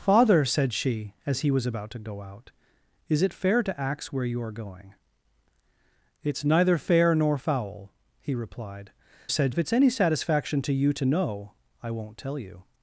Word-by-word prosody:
"Father," 200 - +6
said 130 -1 +1
she, 110 -5 -2
as 135 -2 -1
he 145 - +2
was 135 -2 0
about 110 -3 -6
to 120 - -9
go 105 -2 -10
out, 100 +4 -16 0.6
"is 155 0 +1
it 190 -1 +3
fair 200 +7 +2
to 190 -9 -5
ax 140 +2 -4
where 130 -2 -2
you 120 0 -3
are 115 -1 -6
going?" 100 -3 -13 1.3
"It's 145 0 -3
neither 170 +3 +4
fair 170 0 +4
nor 155 -2 +2
foul," 105 -9 -4 0.3
he - - -4
replied; 100 -3 -9 0.4
"said 135 -4 +1
if 125 - -4
it's 170 - -1
any 265 +3 +6
satisfaction 155 - +1
to 140 - -2
you 140 +1 +2
to 140 -1 -4
know, 120 - -1 0.3
I 115 - -5
won't 110 -1 -8
tell 140 +5 -6
you." 95 -6 -13
135 Hz, 180 wpm, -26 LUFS, 110-155 Hz, 1.3 s, Father